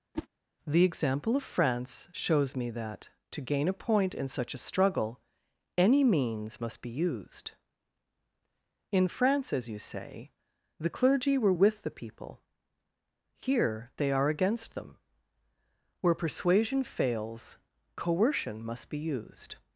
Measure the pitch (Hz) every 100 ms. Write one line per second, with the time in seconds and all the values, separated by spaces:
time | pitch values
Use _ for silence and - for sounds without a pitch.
0 | _ - - _ _ _ - 160 180 -
1 | 139 139 220 269 - - 143 123 127 -
2 | - - - 151 135 131 120 113 110 107
3 | - _ _ - 127 143 156 190 - 214
4 | 190 - 135 - 123 131 - - 190 131
5 | 110 123 _ _ _ _ _ - 190 277
6 | 269 165 123 110 107 - 117 - 120 120
7 | 175 117 - - - _ _ _ _ _
8 | _ _ _ _ _ _ _ _ _ 185
9 | 180 - 254 285 262 139 120 104 - 101
10 | 98 101 - _ _ _ _ _ 160 -
11 | 254 269 277 269 214 175 202 214 151 -
12 | 113 - - 123 _ _ _ _ _ _
13 | _ _ _ _ - 269 131 110 120 -
14 | 139 135 143 151 185 226 - - 71 69
15 | _ _ _ _ _ _ _ _ _ _
16 | 175 165 165 - 175 190 220 269 254 -
17 | 131 113 110 113 - - _ _ _ -
18 | 175 170 247 294 - 110 113 117 - 147
19 | 160 131 - - - - _